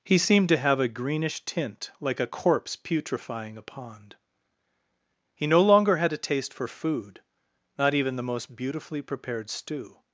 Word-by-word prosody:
He 190 Hz, -, +5 dB
seemed 190 Hz, +1 st, +5 dB
to 165 Hz, -, +6 dB
have 140 Hz, -1 st, +3 dB
a 130 Hz, -, +3 dB
greenish 145 Hz, +7 st, -4 dB
tint -, -, -5 dB
like -, -, -3 dB
a -, -, 0 dB
corpse -, -, 0 dB
putrefying 115 Hz, -8 st, -5 dB
a -, -, -15 dB
pond. 110 Hz, -4 st, -15 dB, 1.2 s
He 150 Hz, -, -3 dB
no 165 Hz, +3 st, +7 dB
longer 205 Hz, -2 st, +7 dB
had 170 Hz, -1 st, +1 dB
a 150 Hz, -, -3 dB
taste 140 Hz, -2 st, -3 dB
for -, -, -5 dB
food, 115 Hz, -, -5 dB, 0.6 s
not 140 Hz, +1 st, +3 dB
even 135 Hz, -2 st, +1 dB
the 120 Hz, -, -5 dB
most 120 Hz, 0 st, -6 dB
beautifully 145 Hz, +4 st, -6 dB
prepared 120 Hz, -6 st, -7 dB
stew. -, -, -8 dB
140 Hz, 165 wpm, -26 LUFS, 120-160 Hz, 1.2 s, no